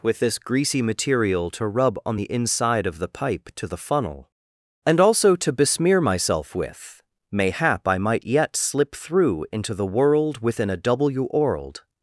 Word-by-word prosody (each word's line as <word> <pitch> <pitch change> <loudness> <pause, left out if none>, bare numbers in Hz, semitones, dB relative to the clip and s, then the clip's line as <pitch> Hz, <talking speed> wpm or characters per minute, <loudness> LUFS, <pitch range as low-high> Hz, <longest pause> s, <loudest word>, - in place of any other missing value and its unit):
With 115 0 0
this 115 -3 0
greasy 135 +2 0
material 110 -6 0
to 110 - -5
rub 125 +2 0
on 115 -3 -2
the 100 -2 -6
inside 115 -3 0
of 85 -3 -5
the 90 - -5
pipe - - -5
to - - -7
the - - -9
funnel, 70 -3 -4 0.6
and 160 +3 +5
also 205 -1 +6
to 155 -3 -1
besmear 165 +7 +3
myself 95 - 0
with, - - -8 0.3
mayhap 100 - 0
I 95 0 +2
might 110 +3 -1
yet 145 +8 +1
slip 145 +1 0
through 160 - 0
into 105 -4 -5
the 100 -1 -3
World 145 +6 +2
within 115 -3 -2
a 95 - -3
W 130 +5 0
orld 70 - -1
120 Hz, 170 wpm, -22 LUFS, 100-145 Hz, 0.6 s, also